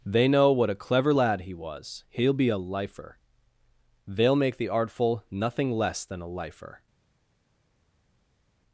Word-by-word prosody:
They 115 +6 +3
know 140 0 +6
what 120 -5 +2
a 100 - -3
clever 130 +8 +1
lad 120 -9 +2
he 95 0 -12
was; 80 -6 -12
he'll 125 - +1
be 135 -2 +1
a 110 - 0
lifer. 95 +1 -9 0.9
They'll 115 +7 +3
make 135 -3 0
the 115 - -4
Artful 115 0 -1
nothing 120 +7 -3
less 110 -2 -3
than 95 -2 -11
a 85 - -12
lifer." 85 -3 -12
115 Hz, 145 wpm, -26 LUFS, 95-130 Hz, 0.9 s, know